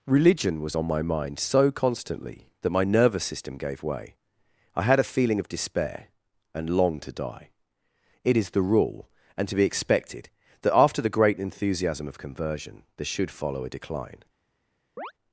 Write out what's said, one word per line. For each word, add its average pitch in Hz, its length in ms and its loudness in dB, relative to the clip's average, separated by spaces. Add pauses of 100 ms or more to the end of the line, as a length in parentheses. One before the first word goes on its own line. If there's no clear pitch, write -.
Religion 135 540 4
was 76 140 -4
on 80 140 0
my 78 140 0
mind 76 360 -2
so 139 320 2
constantly 85 800 -6 (140)
that 92 80 0
my 95 160 2
nervous 107 380 4
system 69 340 -10
gave 69 260 -6
way. 62 320 -8 (580)
I 90 100 -2
had 131 140 4
a - 160 -2
feeling 110 280 2
of - 80 -10
despair, - 580 -6 (460)
and 80 160 -4
longed 87 320 2
to - 100 -12
die.' - 380 -10 (720)
It 123 140 4
is 101 140 0
the 98 100 2
rule, 92 480 0 (260)
and 98 120 -4
to 98 80 -6
be 98 80 6
expected - 680 -2 (320)
that 87 140 0
after 135 260 4
the 110 140 -2
great 107 240 4
enthusiasm 90 680 -2
of 69 100 -12
conversion 73 680 -8 (140)
there - 80 -6
should - 260 -4
follow 69 320 -6
a 64 60 -8
decline. 67 540 -10 (1080)